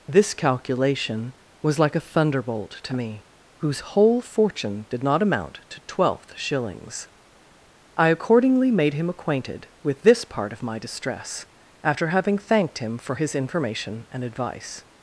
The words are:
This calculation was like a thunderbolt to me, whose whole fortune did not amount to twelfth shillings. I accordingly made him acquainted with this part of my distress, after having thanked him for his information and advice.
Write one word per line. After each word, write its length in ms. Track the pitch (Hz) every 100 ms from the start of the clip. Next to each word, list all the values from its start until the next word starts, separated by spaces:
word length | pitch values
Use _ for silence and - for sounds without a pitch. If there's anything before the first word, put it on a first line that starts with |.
| -
This 260 | 165 208
calculation 1000 | - 147 127 - 127 135 135 - 110 120 - _ _
was 160 | 156 147
like 160 | 151
a 40 | 165
thunderbolt 720 | - 170 156 135 117 110 92 -
to 120 | -
me, 300 | 127 117 110 - _ _ _
whose 220 | 151 139
whole 420 | - 202 220 240
fortune 680 | - - 214 - 107 101 107
did 140 | 120
not 180 | 139 151
amount 400 | 208 120 73 - -
to 100 | -
twelfth 560 | - - 170 87 - -
shillings. 720 | - 139 113 82 - - - _ _ _ - - _ _ _
I 140 | - 165
accordingly 640 | 165 - 233 262 254 262
made 220 | 208 151
him 160 | 143 170
acquainted 580 | 180 - 139 - - - -
with 180 | 151 135
this 240 | 208 233
part 260 | - - 104
of 100 | 113
my 160 | 123 110
distress, 680 | 117 - 135 98 - - - _ - _
after 240 | 151 147 165
having 300 | 185 185 202
thanked 420 | - 220 165 -
him 180 | 113 117
for 180 | -
his 220 | 131 151
information 720 | 143 131 175 123 107 - 110 113
and 120 | 131
advice. 600 | 123 120 120 - - - - _